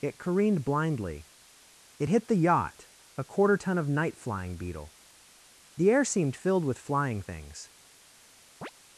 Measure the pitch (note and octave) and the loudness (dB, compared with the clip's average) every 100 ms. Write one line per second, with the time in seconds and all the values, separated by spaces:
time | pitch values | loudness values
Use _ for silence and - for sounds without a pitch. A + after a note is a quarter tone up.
0 | D3 - F3+ F3+ G#3+ F#3 C3+ C#3+ D#3+ C#3 | -6 -6 -2 2 2 2 0 0 0 -2
1 | F#2 D2+ - - - - - - - - | -4 -8 -14 -20 -20 -20 -20 -20 -20 -6
2 | D3 A3+ - G#3+ E3 D#3+ F2 - - - | 0 0 2 2 4 4 0 -8 -20 -20
3 | - - C3+ - G3+ G3+ G3 F3+ D3 C#3+ | -14 -12 -6 2 4 4 2 -2 0 0
4 | E3 - B2+ G2+ F2+ F2 F2+ D#2 D2+ - | -2 -4 -8 -6 -6 -8 -8 -8 -14 -20
5 | - - - - - - - - F#3 B3+ | -20 -20 -20 -20 -20 -20 -18 0 4 4
6 | C4 G3+ D3 - F3+ F#3+ D3 A#2+ - C#3+ | 2 0 0 0 0 2 0 -4 -2 -2
7 | C#3+ G#2+ F#2+ E2 D2 D2+ - - - - | 0 -4 -8 -12 -14 -16 -18 -20 -20 -20
8 | - - - - - - - - - | -20 -20 -20 -20 -20 -18 -18 -18 -20